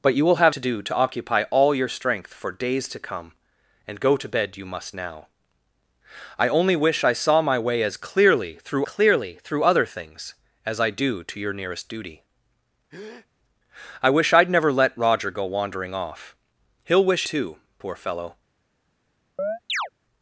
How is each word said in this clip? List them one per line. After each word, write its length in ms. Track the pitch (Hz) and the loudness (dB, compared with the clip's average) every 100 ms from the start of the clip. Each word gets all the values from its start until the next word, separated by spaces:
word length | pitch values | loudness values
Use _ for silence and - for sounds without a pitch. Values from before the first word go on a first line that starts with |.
But 140 | 139 | 2
you 100 | 127 | 2
will 120 | 160 170 | 2 4
have 180 | 170 | 4
to 80 | 143 | 2
do 220 | 127 110 | -4 -4
to 140 | 98 - | -4 0
occupy 480 | 127 120 - 110 104 | 0 -2 -2 -2 0
all 240 | 131 143 | 2 2
your 160 | 139 127 | 2 -4
strength 420 | - 127 107 - | -4 -4 -4 -6
for 200 | - 101 | -10 -10
days 360 | 92 123 131 131 | -6 -4 -4 -4
to 100 | - | -10
come; 340 | - 92 85 _ _ _ _ _ - | -10 -10 -12 _ _ _ _ _ -14
and 140 | 104 | -2
go 160 | 135 139 | 2 2
to 120 | 117 | 0
bed 280 | 117 101 98 | -2 -2 -6
you 80 | |
must 320 | 95 90 - | -10 -10 -10
now. 360 | 95 90 78 - _ _ _ _ _ _ _ _ - - - | -8 -8 -10 -18 _ _ _ _ _ _ _ _ -20 -16 -2
I 100 | 117 | 2
only 280 | 147 185 | 4 2
wish 280 | 170 156 151 | 2 2 2
I 100 | 131 | 0
saw 280 | 117 - 156 | 2 4 4
my 160 | 156 127 | 4 0
way 240 | 117 120 | 0 0
as 160 | 107 - | -2 -4
clearly 640 | - 190 202 143 87 80 | -4 4 6 6 0 -12
through 240 | - 139 | -4 -2
clearly 580 | 139 - 214 165 98 85 | -2 2 4 4 0 -12
through 220 | - 147 | -6 2
other 240 | 147 175 117 | 4 4 2
things 480 | 90 80 78 - - _ _ 113 | -4 -14 -14 -16 -16 _ _ -6
as 140 | 110 | 0
I 100 | 113 | -2
do 320 | 101 139 101 | 0 -2 -2
to 160 | 82 104 | -8 -8
your 140 | 101 | -6
nearest 360 | 98 92 87 - | -6 -8 -8 -10
duty. 360 | 113 98 78 _ _ _ _ _ _ _ 170 214 240 _ _ _ _ _ - - - | -12 -12 -16 _ _ _ _ _ _ _ -18 -18 -18 _ _ _ _ _ -20 -20 -2
I 80 | 131 | 0
wish 240 | 147 156 | 2 4
I'd 160 | 165 180 | 4 4
never 220 | 180 156 | 2 2
let 260 | 131 131 - | 2 2 2
Roger 320 | 113 110 101 | 2 2 -2
go 140 | 95 | -6
wandering 500 | 95 98 101 95 92 | -4 -4 -4 -6 -6
off; 420 | 95 85 - - _ _ _ _ _ | -6 -8 -10 -20 _ _ _ _ _
he'll 220 | - 180 185 | 2 4 4
wish 220 | 180 | 0
too, 360 | - 151 98 76 _ _ | -2 -4 -6 -10 _ _
poor 160 | 101 | -10
fellow! 400 | 87 - 87 85 - _ _ _ _ _ _ _ _ _ - - 226 - - - _ _ _ | -8 -6 -6 -8 -14 _ _ _ _ _ _ _ _ _ -8 -6 -6 -8 -8 -8 _ _ _